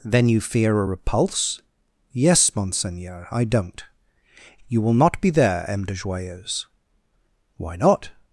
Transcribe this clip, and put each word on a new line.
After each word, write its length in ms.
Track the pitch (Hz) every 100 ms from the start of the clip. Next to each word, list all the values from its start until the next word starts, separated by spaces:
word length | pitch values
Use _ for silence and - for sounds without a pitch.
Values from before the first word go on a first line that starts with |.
"Then 260 | 110 123 120
you 120 | 113
fear 380 | - 117 110 107
a 60 |
repulse?" 760 | 98 92 - 107 190 - - - _ _ _ _ _
"Yes, 420 | 120 147 175 -
monseigneur, 720 | - 95 - 98 87 90 90 87
I 140 | 117
don't." 380 | 117 117 90 - - _ _ _ _ - - _ -
"You 140 | 117
will 120 | 110
not 280 | 117 165 -
be 100 | 190
there, 380 | 156 117 87 85
M. 160 | 101
de 100 | 95
Joyeuse." 720 | 95 98 92 92 90 98 - - _ _ _ _ _ _ _ _ -
"Why 200 | 82 85
not?" 340 | 156 - - - _